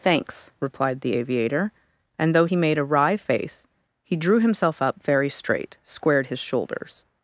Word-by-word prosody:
"Thanks," - - 0
replied 135 -1 -2
the 125 - -1
aviator 125 - -1 0.5
and 160 +1 +2
though 165 0 +6
he 180 +2 0
made 155 -3 +2
a 145 - +1
wry 145 +6 +3
face, 210 - -4 0.4
he 180 - -3
drew 190 +8 +4
himself 195 -10 +1
up 135 +9 -1
very 140 -1 +2
straight 140 - -4
squared 140 -4 +1
his 125 0 -6
shoulders. - - -5
150 Hz, 165 wpm, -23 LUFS, 135-170 Hz, 0.5 s, though